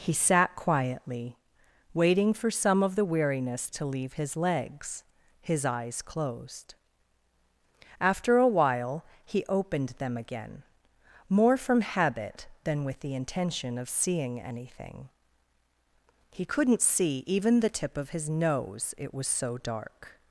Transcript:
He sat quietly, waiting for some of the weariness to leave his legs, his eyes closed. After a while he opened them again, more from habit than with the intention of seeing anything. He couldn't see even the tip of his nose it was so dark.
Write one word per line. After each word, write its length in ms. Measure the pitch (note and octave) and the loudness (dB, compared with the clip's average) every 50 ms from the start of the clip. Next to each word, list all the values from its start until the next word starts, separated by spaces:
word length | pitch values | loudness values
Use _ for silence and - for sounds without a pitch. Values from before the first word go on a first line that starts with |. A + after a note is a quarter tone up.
He 120 | - - D#3 | -2 0 0
sat 420 | - - - F#3+ F3 D#3+ - - | 2 4 6 6 6 4 4 0
quietly, 800 | - - F3+ D#3+ C#3 B2+ B2+ B2+ - _ - B2 A#2+ A#2+ A#2+ A#2 _ _ _ _ _ _ _ _ _ _ _ - | -4 0 0 2 2 2 0 -4 -6 _ -8 -8 -6 -8 -10 -12 _ _ _ _ _ _ _ _ _ _ _ 0
waiting 400 | E3 E3+ F3 F3+ F#3+ G3+ G#3+ G#3+ | 2 4 4 6 4 4 2 2
for 160 | - - A3+ | 2 0 -2
some 320 | - - - G#3 F#3+ G3 | 0 2 2 4 4 4
of 140 | G3 F#3+ F#3+ | 2 2 2
the 100 | G#3 G#3 | 0 0
weariness 640 | F3 E3 D#3+ D3+ C#3+ C3+ C3 B2+ B2+ B2 A#2+ - - | 2 2 2 2 2 0 0 -2 -4 -4 -6 -8 -10
to 160 | - - D#3 | -6 -6 -4
leave 280 | C#3 C3+ C3 C3 C3 - | -4 -4 -4 -6 -6 -4
his 220 | - D3+ C#3 - | -4 -6 -4 -2
legs, 680 | D#3+ E3+ F3+ F3 C#3+ A#2 - C#3+ C#3+ - - - - _ _ _ _ _ _ _ _ _ | -2 0 0 0 0 -2 -6 -12 -14 -12 -12 -12 -12 _ _ _ _ _ _ _ _ _
his 200 | - E3 D3 C3+ | -2 -2 0 0
eyes 380 | C3+ A#2+ A#2+ A#2 A#2+ A#2+ - | -2 -2 -2 -6 -6 -8 -10
closed. 720 | - - - D#3+ D#3 C3+ A#2 A#2+ C3 C3+ - - - - - _ _ _ _ _ _ _ _ _ _ _ _ _ _ _ _ _ _ _ _ _ - - - - | -10 -8 -6 -4 -4 -4 -4 -8 -12 -14 -16 -18 -18 -20 -20 _ _ _ _ _ _ _ _ _ _ _ _ _ _ _ _ _ _ _ _ _ -20 -20 -8 0
After 380 | F3+ F#3 F#3+ - - A#3+ A#3+ | 2 2 2 2 2 4 6
a 100 | B3 B3+ | 6 6
while 580 | B3+ G#3+ F3 D3 C3+ B2 B2 B2 B2 C#3 E3 - - - _ _ | 6 6 6 4 4 4 0 -2 -4 -6 -8 -10 -14 -20 _ _
he 220 | - - G3+ - | -2 -2 -2 0
opened 460 | - F#3+ G3 F#3+ - - D3 C3+ B2+ - - | 2 0 0 0 0 -2 -2 -2 -2 -4 -6
them 180 | C3+ B2+ A#2+ | -6 -4 -4
again, 460 | A#2+ A2+ - B2+ A2+ A2 A2 G#2 - - _ _ _ _ _ _ _ _ _ - - _ _ | -6 -6 -8 -10 -10 -10 -12 -14 -16 -20 _ _ _ _ _ _ _ _ _ -20 -20 _ _
more 260 | F#3+ G#3 A3 A#3+ C4 | 4 6 6 6 4
from 260 | B3+ - - B3 A#3+ | 2 2 2 2 2
habit 680 | G3+ - - G3 E3+ D3 A#2 A2+ G#2 F#2+ - - - - - _ _ | 2 2 0 2 2 2 2 -2 -8 -10 -10 -14 -20 -20 -20 _ _
than 200 | D#3+ D3+ D3 C#3+ | -2 -2 -2 -2
with 180 | C3+ C3 _ | -4 -6 _
the 120 | - C#3 C3+ | -6 -6 -4
intention 640 | B2+ B2+ - - F#3 F3+ F3 - - - B2 A#2+ | -4 -6 -4 -4 -2 -2 -2 -4 -4 -6 -6 -6
of 120 | B2 B2 - | -6 -6 -4
seeing 520 | - - - F#3 F3+ E3 C#3 B2 B2 A#2+ | -2 -2 0 0 0 -2 -2 -4 -6 -8
anything. 680 | - B2+ A#2+ A#2 B2 B2+ - - - - - - C3+ C3+ _ _ _ _ _ _ _ _ _ _ _ _ _ _ _ _ _ _ _ _ _ _ _ _ | -10 -10 -10 -10 -12 -16 -16 -16 -14 -14 -14 -16 -18 -18 _ _ _ _ _ _ _ _ _ _ _ _ _ _ _ _ _ _ _ _ _ _ _ _
He 140 | - - F3+ | -8 -8 -6
couldn't 360 | - - D4 D4+ B3+ A#3 G3 | -2 0 2 4 4 4 4
see 420 | - - - - F#3 D#3+ C#3 C3 - | 4 2 2 2 2 2 0 -2 -2
even 320 | - F#3 G3 F#3+ A3+ A#3 A#3+ | 0 0 2 4 4 4 4
the 100 | A3+ G#3+ | 4 2
tip 260 | - - - C#3 _ | 0 -2 -6 -4 _
of 140 | D3 C#3 - | -6 -8 -6
his 180 | - E3 D3+ | -6 -6 -4
nose 680 | D3+ D#3 D#3+ E3 E3 D3 B2+ - F#2+ G2+ A2 - - - | -2 -2 0 2 2 2 0 -2 -6 -8 -8 -8 -8 -8
it 160 | - C#3+ C3 - | -8 -10 -8 -6
was 140 | C3+ C3+ | -6 -4
so 320 | - - - C3+ B2 A#2+ B2+ | -2 -2 -2 -2 -4 -4 -6
dark. 580 | - A#2+ A2+ G#2+ G#2+ - _ _ - - - _ _ _ | -6 -6 -6 -6 -8 -12 _ _ -20 -20 -20 _ _ _